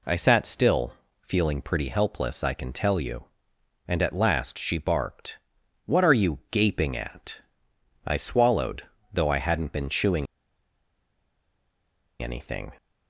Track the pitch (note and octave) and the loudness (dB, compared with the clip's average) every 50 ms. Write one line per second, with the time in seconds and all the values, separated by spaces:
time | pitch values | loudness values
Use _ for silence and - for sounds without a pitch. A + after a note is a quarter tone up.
0 | _ C#2 E2+ F2+ - C3 A#2+ A2 - - - - B2+ A2+ E2+ C2 A#1+ B1 - _ | _ -2 2 4 6 6 4 4 4 2 2 4 4 4 4 2 -2 -6 -10 _
1 | _ _ _ _ _ - - F2+ E2+ D#2 D2 C#2+ - - F2+ D#2+ C#2 C2 - G#2 | _ _ _ _ _ -4 0 0 0 0 -2 -4 -4 -4 -4 -4 -4 -2 -2 -2
2 | G#2+ - - - - A#1+ - - - C2+ C2+ - - B1+ - - - G2+ G2 F2 | -2 -2 -2 -4 -4 -2 -2 -2 -2 -2 -4 -6 -8 -8 -6 -2 0 0 0 0
3 | C#2 A#1+ A#1 A1+ - _ _ _ _ _ _ _ _ _ _ _ _ - F2 E2 | -2 -4 -6 -8 -12 _ _ _ _ _ _ _ _ _ _ _ _ -4 0 0
4 | - D2+ - F#2 G#2+ G#2+ E2 C2 B1 - - - - - F2 D#2+ - - E2+ C#2+ | 0 0 0 0 2 2 2 0 -2 -4 -4 -2 -4 -2 -4 -2 -2 0 0 0
5 | A#1+ - - - _ - - _ _ _ _ _ _ _ _ _ _ - B2 F3+ | -2 -6 -10 -10 _ -12 -12 _ _ _ _ _ _ _ _ _ _ 0 0 2
6 | F#3 E3 C#3+ A2+ G2+ F2 D2 C#2 _ _ - G#2 G#2+ G#2+ - - D#2+ C#2 B1+ A1+ | 4 4 4 4 4 2 0 -4 _ _ 0 2 2 2 2 0 -2 -2 -2 -6
7 | G#1+ - - - _ - - - _ _ _ _ _ _ _ _ _ _ _ _ | -8 -10 -14 -12 _ -12 -12 -12 _ _ _ _ _ _ _ _ _ _ _ _
8 | _ - D2 D2 - - - B2 A#2+ B2 A2+ D#2+ C2 G#1+ G1+ - - _ _ _ | _ -4 -2 0 0 2 4 4 4 4 4 2 0 -4 -6 -10 -14 _ _ _
9 | _ _ - - D#2+ D2 C#2+ C#2 - E2+ E2+ D#2+ D#2+ C#2+ - D#2 C#2+ C2+ - - | _ _ -2 0 2 2 0 0 0 -2 -2 -2 -2 -4 -4 -6 -6 -4 -4 0
10 | - G2+ F2+ D#2+ C#2+ - _ _ _ _ _ _ _ _ _ _ _ _ _ _ | 0 0 0 0 -2 -6 _ _ _ _ _ _ _ _ _ _ _ _ _ _
11 | _ _ _ _ _ _ _ _ _ _ _ _ _ _ _ _ _ _ _ _ | _ _ _ _ _ _ _ _ _ _ _ _ _ _ _ _ _ _ _ _
12 | _ _ _ - A#1+ A#1+ A#1+ B1 - - A1+ G1+ G1+ G#1 - _ _ _ _ _ | _ _ _ -10 -8 -8 -8 -8 -8 -8 -8 -8 -8 -12 -14 _ _ _ _ _
13 | _ | _